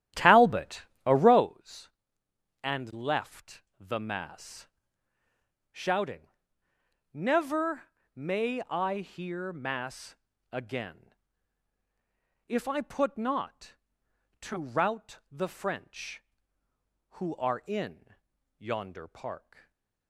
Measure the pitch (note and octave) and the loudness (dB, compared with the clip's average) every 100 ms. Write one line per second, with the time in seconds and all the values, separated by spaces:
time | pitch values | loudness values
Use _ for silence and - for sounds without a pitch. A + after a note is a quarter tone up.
0 | _ - E3+ A3 A#3 G2+ D2 - - _ | _ 6 10 12 10 4 -6 -16 -20 _
1 | - C3+ G#3 A#3 F#2+ - - - - _ | 2 6 8 8 4 -6 -20 -20 -20 _
2 | _ _ _ _ _ _ C3+ C#3 A#2+ A2+ | _ _ _ _ _ _ -4 -4 -6 -6
3 | B2+ D3 - - - - _ _ G2 A2+ | -2 -2 -2 -20 -20 -20 _ _ -6 -6
4 | G#2+ G2 D#2+ - - - - _ _ _ | -4 -6 -6 -14 -18 -18 -20 _ _ _
5 | _ _ _ _ _ _ _ - F#3 F#3 | _ _ _ _ _ _ _ -8 -2 0
6 | F#3 E2 - _ _ _ _ _ _ _ | -2 -8 -18 _ _ _ _ _ _ _
7 | _ C#3+ G#3 D#4+ C#4+ D#4 D#4+ D4 - _ | _ -6 2 2 2 -2 -2 -4 -12 _
8 | _ - D3+ G3 A#3 B3 - E3 F#3 G3+ | _ -10 -4 -2 -2 -4 -4 -2 -2 -2
9 | F3+ - F3+ F3 F#3 E3 C3 C3+ B2+ - | -8 -10 -8 -8 -8 -6 -6 -4 -6 -12
10 | - - _ _ _ C3 A#2 B2+ G2+ D#2+ | -20 -20 _ _ _ -8 -6 -6 -8 -12
11 | - _ _ _ _ _ _ _ _ _ | -20 _ _ _ _ _ _ _ _ _
12 | _ _ _ _ - A#3 C4+ C#4+ - - | _ _ _ _ -4 -4 -2 -4 -4 -2
13 | G#3+ G#3+ A#3 C#4 - _ - _ _ _ | -2 0 -2 -2 -4 _ -20 _ _ _
14 | _ _ _ _ - F3+ C#3 A#2 F#3+ A3+ | _ _ _ _ -10 -8 -2 2 2 0
15 | - - _ C#3 F#3 - G3 C3+ - - | -12 -20 _ -6 -6 -4 -6 -6 -10 -14
16 | - - _ _ _ _ _ _ _ _ | -14 -14 _ _ _ _ _ _ _ _
17 | _ - F3+ - B2+ A#2+ - G#3 C3 D#2 | _ -8 -6 -2 -2 -2 -4 -6 -6 -10
18 | - - _ _ _ _ G#2+ A2 F#2+ F2 | -20 -20 _ _ _ _ -6 -4 -6 -12
19 | E2 - B2+ E2+ _ - _ _ _ _ | -14 -10 -10 -10 _ -20 _ _ _ _